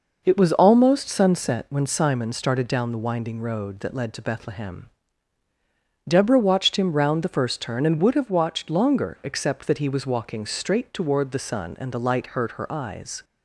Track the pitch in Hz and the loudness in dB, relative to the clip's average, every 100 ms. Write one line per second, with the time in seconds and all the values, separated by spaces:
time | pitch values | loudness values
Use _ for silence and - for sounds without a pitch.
0 | _ _ - 185 175 - 190 233 254 277 | _ _ 2 4 4 8 8 8 6 4
1 | - - 190 175 - 117 - 143 139 - | -2 2 4 4 0 -4 -2 -4 -2 0
2 | 151 127 113 117 139 131 120 131 120 113 | 0 2 -4 -4 -2 0 0 -2 -2 -4
3 | 117 117 117 113 117 110 101 101 - 131 | -4 -4 -6 -6 -6 -6 -6 -8 -8 -6
4 | 117 117 117 113 - 90 101 90 - _ | -6 -6 -8 -8 -8 -10 -10 -12 -18 _
5 | _ _ _ _ _ _ _ _ _ _ | _ _ _ _ _ _ _ _ _ _
6 | - 175 208 262 196 190 - - 185 147 | 2 2 6 4 4 2 0 0 0 2
7 | 143 160 165 - 123 - - 117 156 156 | 2 0 -2 -2 -2 -4 -6 0 0 4
8 | 202 294 254 180 160 - - 160 254 - | 2 2 0 0 0 -4 -4 0 2 2
9 | 92 - - - 147 135 - 147 143 135 | -2 -6 -8 -4 -4 -4 -2 0 0 -2
10 | 131 123 110 110 104 - - 208 - - | -2 -4 -4 -10 -8 -6 -2 -2 -2 -6
11 | 156 143 135 131 - 110 85 - 131 120 | 0 0 0 -4 -6 -6 -6 -8 -8 -4
12 | 123 127 - 131 113 - - 151 120 87 | 0 -2 -2 -6 -6 -6 -8 -6 -8 -10
13 | - - _ _ | -12 -14 _ _